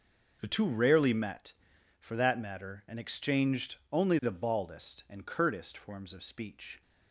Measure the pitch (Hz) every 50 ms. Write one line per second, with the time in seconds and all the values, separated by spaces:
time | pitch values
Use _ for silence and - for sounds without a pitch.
0 | _ _ _ _ _ _ _ _ - 104 - - 220 180 120 107 120 131 151 160
1 | 143 131 113 110 110 98 90 - _ - - _ _ _ _ _ _ _ _ _
2 | - - 113 113 123 127 120 117 110 101 98 92 98 95 98 101 _ - 110 117
3 | 110 - - - - 147 143 135 135 135 131 123 - - - - _ _ - 160
4 | 196 190 175 151 127 117 95 85 117 117 113 107 92 82 80 76 - - - -
5 | - - 101 98 - - - - 170 160 110 90 82 - - - - - 101 98
6 | 98 90 92 90 - - - - 113 101 - - - - - - _ _ _ _
7 | _ _